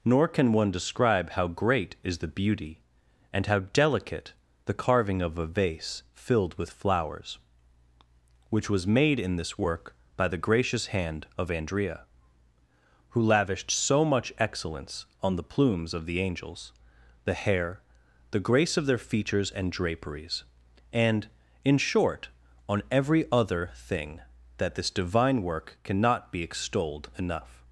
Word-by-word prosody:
Nor 130 +8 +6
can 150 -7 +3
one 110 -2 +4
describe 90 -1 +2
how 90 -2 0
great 85 - +1
is 90 -3 -3
the 85 - -5
beauty 80 -2 -3 0.5
and 100 0 -1
how 105 0 +3
delicate 145 +11 +1 0.3
the - - -1
carving 115 -7 +2
of 85 -1 -3
a 85 - -2
vase 80 -5 -2
filled 65 +1 0
with - - -6
flowers, - - -2 1.1
which 110 0 -1
was 95 -3 +1
made 135 +5 +5
in 90 -3 -2
this 85 - -5
work 85 -5 -3 0.2
by - - +2
the - - -3
gracious 120 0 +2
hand 80 -6 -4
of 90 0 -3
Andrea, 95 +4 -3 1.1
who 120 - +1
lavished 100 -4 +3
so 145 +3 +5
much 130 -7 +1
excellence - - -4 0.2
on 95 -1 +1
the 85 - -6
plumes 95 -13 +1
of 85 -2 -6
the 85 +1 -2
Angels, 90 -8 -5 0.5
the - - +1
hair, 90 -1 -1 0.5
the - - 0
grace 130 - +4
of 165 - 0
their 130 -3 +3
features 100 -4 -1
and 95 -3 -4
draperies, 80 -3 -4 0.5
and, 110 -2 +3 0.3
in 140 +1 +6
short, 135 - +2 0.4
on 100 0 0
every 145 +4 +3
other 90 - +2
thing, 75 +7 -6 0.4
that - - -2
this - - -1
divine 115 +7 +2
work 80 -2 -6
cannot 120 +5 +1
be 90 - -4
extolled 75 -2 -4
enough. 65 -9 -6
95 Hz, 145 wpm, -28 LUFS, 85-115 Hz, 1.1 s, Nor